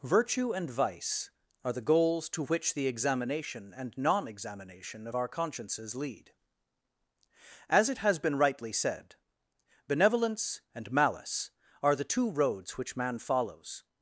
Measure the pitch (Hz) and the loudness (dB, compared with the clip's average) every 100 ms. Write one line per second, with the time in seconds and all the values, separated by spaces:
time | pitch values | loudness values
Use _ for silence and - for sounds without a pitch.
0 | 127 190 233 254 247 190 165 120 127 87 | 4 4 4 0 0 -2 -4 0 0 0
1 | - - - _ _ _ 127 120 113 165 | -6 -6 -8 _ _ _ -4 -2 4 6
2 | 165 165 - - 139 165 - 147 135 117 | 6 2 -4 -6 -2 0 0 0 -2 0
3 | 139 127 123 151 147 117 101 110 127 131 | 0 0 0 -4 -6 -10 -12 -10 -10 0
4 | 139 196 139 101 107 101 92 92 - 110 | 2 2 -2 -10 -10 -10 -14 -14 -12 -10
5 | 113 123 123 - 165 135 107 - 110 120 | -4 -2 -2 -2 -4 -6 -10 -8 -8 -6
6 | 143 90 - _ _ _ _ _ _ _ | -8 -8 -18 _ _ _ _ _ _ _
7 | _ _ _ _ - - - 165 226 262 | _ _ _ _ -20 -20 4 4 4 2
8 | 208 165 165 139 143 135 117 104 135 90 | 0 2 0 4 2 2 -6 -2 -2 -2
9 | - - _ _ _ _ _ _ - 143 | -12 -20 _ _ _ _ _ _ -4 4
10 | 202 233 226 214 - - _ 120 104 135 | 4 4 0 -2 -8 -10 _ -12 0 4
11 | 143 85 - - - _ _ _ 143 139 | 4 2 -8 -8 -8 _ _ _ 2 2
12 | 143 247 240 147 139 98 92 - 127 - | 0 0 0 4 2 2 -8 -8 -6 -4
13 | 123 120 - 131 113 80 - - _ _ | -4 -4 0 0 0 -6 -14 -16 _ _